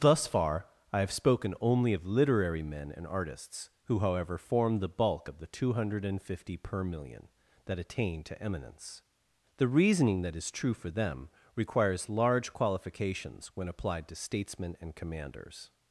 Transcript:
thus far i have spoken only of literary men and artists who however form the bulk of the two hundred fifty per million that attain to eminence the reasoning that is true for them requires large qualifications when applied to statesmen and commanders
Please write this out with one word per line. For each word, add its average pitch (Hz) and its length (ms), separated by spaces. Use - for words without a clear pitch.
thus 147 240
far 82 420
i 101 100
have 98 100
spoken 117 500
only 120 320
of 87 140
literary 101 560
men 73 280
and 85 140
artists 80 640
who 110 160
however 90 400
form 113 400
the 92 100
bulk 98 400
of 73 120
the 82 80
two 127 260
hundred 101 500
fifty 90 340
per 95 280
million 71 420
that 90 160
attain 85 420
to - 180
eminence 80 600
the 131 100
reasoning 143 540
that 85 160
is - 160
true 123 200
for - 160
them 80 440
requires 104 560
large 120 420
qualifications 95 920
when 92 100
applied 85 420
to 87 60
statesmen 95 640
and 82 160
commanders 76 760